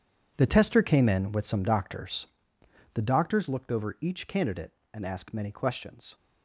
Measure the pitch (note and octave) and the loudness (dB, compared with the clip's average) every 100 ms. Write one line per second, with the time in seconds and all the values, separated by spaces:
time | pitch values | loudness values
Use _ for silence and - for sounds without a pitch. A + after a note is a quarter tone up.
0 | _ _ _ - C3 G#3 G#3 A#3 - D3 | _ _ _ 0 4 6 6 4 4 4
1 | A#2+ F#2+ G2 G#2+ - G#2 G2 G#2+ - - | 6 4 0 -2 -2 0 2 0 0 -12
2 | G2 - - _ _ _ - _ _ - | -8 -10 -10 _ _ _ -20 _ _ -4
3 | A2 C3+ F3 G#3+ E3+ C3 - A#2 G#2 - | 0 0 2 -2 -2 -6 -2 -4 -4 -4
4 | E3+ F#3 - G3 C#3 F2 D#2+ _ _ G#2 | -6 -6 -6 -2 -2 -2 -10 _ _ -8
5 | F#2+ F#2+ - A2 G#2 - C3 - - - | -6 -6 -8 -8 -8 -4 -4 -4 -10 -14
6 | - - _ _ | -14 -14 _ _